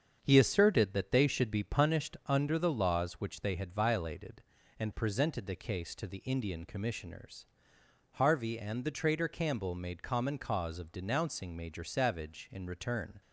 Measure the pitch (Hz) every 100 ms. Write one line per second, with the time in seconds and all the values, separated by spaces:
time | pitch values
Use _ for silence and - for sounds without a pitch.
0 | _ _ - 135 127 - 208 170 101 101
1 | - 127 143 - 113 104 101 - 151 160
2 | - - - 139 147 160 170 123 92 87
3 | 87 - 101 - 104 87 90 95 113 107
4 | 82 78 - - - _ _ - 110 -
5 | 110 101 156 131 101 90 - 95 85 -
6 | 95 98 - 131 104 82 82 104 110 -
7 | 85 87 - - - _ _ _ _ _
8 | _ - 139 151 113 113 104 117 135 -
9 | 160 160 165 - 165 123 95 90 90 90
10 | - 123 127 143 - 101 85 82 80 92
11 | 95 135 170 - 92 85 82 82 82 -
12 | 123 87 78 - - 101 90 87 - 120
13 | 85 - _